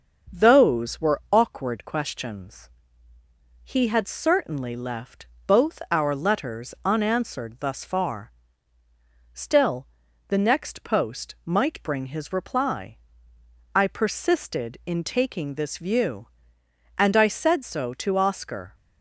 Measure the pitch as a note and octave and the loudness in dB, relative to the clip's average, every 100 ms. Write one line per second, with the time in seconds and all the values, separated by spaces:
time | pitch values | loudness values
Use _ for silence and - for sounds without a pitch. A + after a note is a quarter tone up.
0 | _ _ - E3+ A3 C#4 G3+ A#2+ A#2 - | _ _ -18 4 8 10 8 4 -2 -2
1 | D#3+ D3 - G#3 A#3 - C3 A2+ - D#3 | 0 0 2 2 2 -2 -6 -6 -6 -6
2 | C#3+ - B2 G2+ F#2 - - _ _ _ | -6 -8 -10 -10 -14 -18 -20 _ _ _
3 | - - _ _ _ - - C4 A#3+ A3+ | -20 -20 _ _ _ -20 -6 0 2 0
4 | G3+ - D#4+ F4+ - D3 B2 A#2+ B2 A#2 | -2 -4 2 2 0 -6 -4 -6 -6 -6
5 | A#2+ - - - - G#3 D4+ - - E3 | -10 -18 -20 -14 4 4 4 -4 -2 0
6 | D3 C#3 F3+ G#3+ C3 A2+ B2 - F#3+ A3 | 0 0 0 -2 -4 -8 -12 -6 -2 0
7 | G#3 A#3 A#3 - A#2 A#2 C#3+ C3 - F#3 | 0 -2 -4 -8 -10 -6 -6 -6 -6 -2
8 | F3 G#2+ - _ _ _ _ _ _ _ | -2 -6 -12 _ _ _ _ _ _ _
9 | _ _ _ - - D4 A#3+ B2+ - _ | _ _ _ -18 2 4 4 0 -10 _
10 | _ _ _ G3 G#3 C#4+ - - - G3+ | _ _ _ 0 2 0 -2 -16 -2 0
11 | A2+ B2 - - - F#3 C#4+ - - C#3 | 0 -6 -14 -14 -2 0 0 -4 -6 -6
12 | C3 D#3 D3 F#3 - B3+ C4+ A#2+ G2 A2 | -6 -8 -6 -6 -4 -2 -2 -4 -10 -18
13 | _ - - - - - _ F#3+ G3 - | _ -20 -20 -20 -20 -20 _ 2 2 0
14 | G#3+ - - F4 - D3+ A#2 - - E3+ | -4 -2 0 0 0 -6 -6 -8 -4 -4
15 | E3 B3 C4 - C#3+ C#3 D3+ - E3+ A#3 | -2 -2 -2 -4 -6 -4 -6 -6 -2 0
16 | G3 G2+ - _ _ _ _ _ _ - | 0 -4 -14 _ _ _ _ _ _ 0
17 | G3+ G#3+ G#3+ - D#4+ E4+ - D#3 B2 C3 | 4 6 4 2 2 2 -2 -4 -4 -4
18 | G3+ F#3+ F#3+ F#3+ - G#2+ F#2 _ _ _ | -2 2 0 -2 -10 -10 -10 _ _ _